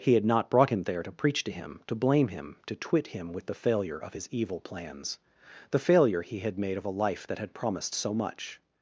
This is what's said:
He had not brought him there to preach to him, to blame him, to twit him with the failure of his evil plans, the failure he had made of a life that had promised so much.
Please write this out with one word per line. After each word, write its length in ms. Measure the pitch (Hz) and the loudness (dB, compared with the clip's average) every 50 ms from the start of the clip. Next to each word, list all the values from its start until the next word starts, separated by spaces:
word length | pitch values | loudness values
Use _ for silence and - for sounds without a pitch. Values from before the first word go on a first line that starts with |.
He 140 | - 139 120 | 6 6 6
had 100 | 110 104 | 6 6
not 240 | 110 117 117 - - | 4 2 2 2 4
brought 220 | - 123 139 - | 6 6 6 6
him 100 | 123 98 | 4 -2
there 220 | 87 - 90 87 85 | 0 -2 -4 -4 -6
to 80 | - | -8
preach 320 | - - - 147 143 - - | -6 0 0 0 0 0 -6
to 80 | 107 | -6
him, 320 | 92 90 78 73 69 - _ | -8 -8 -12 -12 -14 -14 _
to 80 | - 117 | -6 -4
blame 360 | 110 127 131 139 147 139 101 | 0 2 4 4 4 4 2
him, 260 | 87 78 71 73 76 _ _ | -2 -10 -12 -12 -14 _ _
to 100 | - 110 | -10 -10
twit 320 | - - - - 160 - | -8 -2 0 0 0 0
him 240 | - - 101 85 85 | -2 -10 -8 -8 -6
with 140 | 87 95 - | -8 -8 -6
the 80 | - 98 | -6 -8
failure 460 | - - 123 113 104 98 85 76 | 0 0 2 2 2 0 -2 -6
of 160 | 76 - - - | -8 -10 -10 -12
his 160 | - - - | -12 -12 -6
evil 300 | - 120 113 - 92 82 | -4 -4 -2 -2 -4 -10
plans, 580 | _ - - 87 87 78 71 71 69 - - _ _ _ _ _ - - - - - _ | _ -12 -12 -12 -10 -12 -12 -10 -10 -10 -10 _ _ _ _ _ -20 -20 -20 -20 -8 _
the 80 | - 135 | -2 0
failure 420 | - - 175 180 147 117 92 85 | 4 6 8 8 8 6 4 0
he 180 | 85 - 113 98 | -4 -4 -8 -4
had 180 | 95 110 95 | -4 -4 -4
made 200 | 98 101 98 95 | -2 -2 -2 -2
of 80 | 98 95 | -4 -4
a 100 | 104 95 | -4 -2
life 320 | 98 104 104 87 - - | 0 0 0 0 -4 -6
that 120 | - 98 101 | -8 -6 -6
had 140 | 107 92 _ | -6 -10 _
promised 420 | - - 113 98 85 - - - | -6 -4 -4 -4 -4 -6 -6 -8
so 200 | - - 107 104 | -6 -4 -2 -2
much. 460 | 113 107 - - - - - - - _ _ _ _ | -2 -2 -4 -6 -10 -14 -14 -14 -18 _ _ _ _